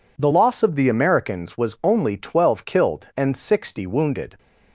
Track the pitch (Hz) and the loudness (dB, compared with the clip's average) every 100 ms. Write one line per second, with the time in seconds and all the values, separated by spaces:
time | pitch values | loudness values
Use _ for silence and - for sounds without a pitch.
0 | _ - 143 165 233 - 208 143 131 113 | _ -2 2 4 2 2 0 2 2 2
1 | 160 156 - 92 85 - 117 - 170 226 | 2 2 0 -8 -8 -4 -4 -2 0 0
2 | 127 101 - 165 170 110 - 185 123 73 | 0 -4 -2 2 2 0 -2 0 0 -2
3 | - - 135 131 - 214 - - 92 117 | -10 -4 -4 -2 0 -2 -2 -8 -4 -2
4 | 156 127 64 - _ _ _ | -2 -4 -10 -14 _ _ _